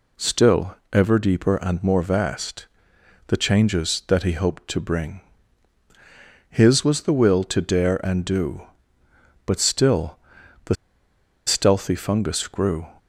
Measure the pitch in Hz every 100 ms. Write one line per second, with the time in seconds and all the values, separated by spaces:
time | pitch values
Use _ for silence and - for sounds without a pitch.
0 | _ _ - - 117 92 92 - _ 101
1 | 98 113 101 90 - 98 92 87 95 95
2 | 85 95 87 - - - - _ _ _
3 | _ _ - - - 101 110 92 80 -
4 | - 92 92 80 92 80 - - - 85
5 | 78 95 _ _ _ _ _ _ _ _
6 | - - - _ _ - 113 135 143 147
7 | - 139 110 92 95 - 90 90 90 92
8 | 92 92 87 95 90 92 - _ _ _
9 | _ _ _ _ - 95 - - 135 95
10 | 80 - _ - - _ - 90 _ _
11 | _ _ _ _ - - 104 98 - 90
12 | - 104 85 - - - 98 80 82 _